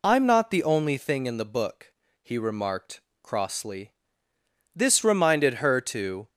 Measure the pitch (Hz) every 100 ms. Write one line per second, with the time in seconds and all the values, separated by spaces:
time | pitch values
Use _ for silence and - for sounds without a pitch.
0 | 196 254 254 226 226 185 156 156 151 139
1 | - 139 127 117 104 120 104 - - _
2 | _ _ _ 120 110 107 101 95 _ -
3 | _ _ - 107 98 - 110 98 101 _
4 | _ _ _ _ _ _ _ 165 254 -
5 | 220 202 165 156 143 120 143 127 - 113
6 | 98 92 110